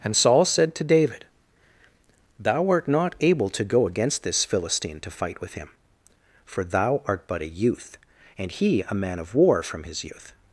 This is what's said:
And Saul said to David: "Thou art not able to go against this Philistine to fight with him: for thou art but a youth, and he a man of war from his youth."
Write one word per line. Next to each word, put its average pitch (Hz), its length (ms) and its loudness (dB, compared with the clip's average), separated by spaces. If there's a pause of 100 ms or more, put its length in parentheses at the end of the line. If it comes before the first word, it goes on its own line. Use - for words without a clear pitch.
And 107 140 -2
Saul 131 300 6
said 160 320 2
to 160 80 -4
David: 156 400 2 (1120)
"Thou 127 300 0
art 175 180 2
not 160 340 0
able 151 300 2
to - 140 -4
go 117 220 4
against 107 360 -2
this 87 220 -2
Philistine 82 560 -4
to - 100 -12
fight - 300 -8
with 87 140 -12
him: 78 160 -12 (760)
for 95 200 -6
thou 98 420 0
art 95 200 -4
but 85 160 -6
a 80 60 -8
youth, 95 480 -2 (400)
and 92 140 -8
he 175 380 0
a - 60 -4
man 92 240 -4
of 87 160 -12
war 139 280 4
from 80 200 -12
his 82 220 -12
youth." - 280 -18 (200)